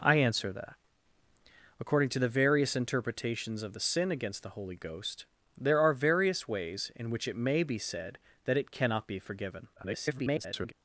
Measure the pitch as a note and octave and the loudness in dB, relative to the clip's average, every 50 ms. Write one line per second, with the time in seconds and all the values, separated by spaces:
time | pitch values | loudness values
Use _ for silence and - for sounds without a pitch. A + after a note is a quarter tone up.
0 | - C#3+ D3+ D3+ C3+ A#2 G#2+ - - G2 F#2+ - - - - _ _ _ _ _ | 6 6 6 6 6 4 2 0 -4 -4 -6 -8 -10 -12 -16 _ _ _ _ _
1 | _ _ _ _ _ _ _ _ _ - - - - - _ _ C3+ - D3 D3 | _ _ _ _ _ _ _ _ _ -20 -20 -20 -20 -20 _ _ -2 2 4 4
2 | C#3+ B2+ - C3 B2+ A#2+ A#2 C3+ C3+ C#3+ D3 D3 C#3+ B2 - C3+ A#2+ - - B2+ | 4 2 2 0 0 2 4 4 6 6 6 4 4 2 0 -2 0 0 0 -2
3 | A#2 A#2+ A2+ - - A#2 A#2 - - A2+ A2 G#2+ A2 G2+ - - - - - E3 | -2 -2 -6 -4 -4 -4 -4 -4 -4 -6 -6 -6 -6 -8 -6 -4 -4 0 0 0
4 | F3+ F#3+ E3+ C3 A#2+ G2+ F#2+ - - G2+ - G#2+ G2+ F#2 F2+ E2+ - E2 D#2+ F2+ | 0 0 -2 -2 -4 -6 -6 -8 -12 -12 -10 -8 -8 -8 -8 -8 -8 -10 -8 -8
5 | G#2+ - - - - _ _ _ _ _ _ - B2+ C#3 D3+ D3+ D#3 D#3+ C#3+ B2 | -8 -10 -10 -10 -18 _ _ _ _ _ _ -2 2 4 4 6 6 4 4 4
6 | C3+ D3+ E3 F3+ F#3+ F#3+ F3+ - - - A2 G2 F2 E2 F#2 G2+ - - - - | 4 4 4 4 2 2 0 -2 -4 -4 -2 -2 -2 -4 -4 -6 -8 -8 -8 -8
7 | A#2 A2+ A#2 A2+ - B2+ - A2+ A#2+ C3 C#3+ E3 E3+ C#3+ A#2+ G#2 - - - E2+ | -4 -2 -2 -2 -2 -4 -2 0 0 2 2 2 2 0 -2 -4 -4 -6 -6 -6
8 | F2 G2 - - _ - _ _ _ - B2+ C#3+ C3+ - - - C3+ A#2+ A2 A2 | -8 -8 -12 -14 _ -20 _ _ _ 0 0 0 0 -4 -2 0 2 2 2 0
9 | - - G2+ F#2 - - G#2 G2+ G#2 F#2+ E2+ - - - _ - - F#2+ - - | -2 -4 -8 -8 -6 -10 -8 -6 -6 -8 -8 -10 -16 -18 _ -12 -6 -6 -6 -2
10 | - - C#3 C3 C3 A2+ G#2 G2+ - F#2+ G2+ - F#2 - - _ | -4 -4 -2 -2 -2 0 0 -2 -4 -8 -6 -6 -6 -8 -6 _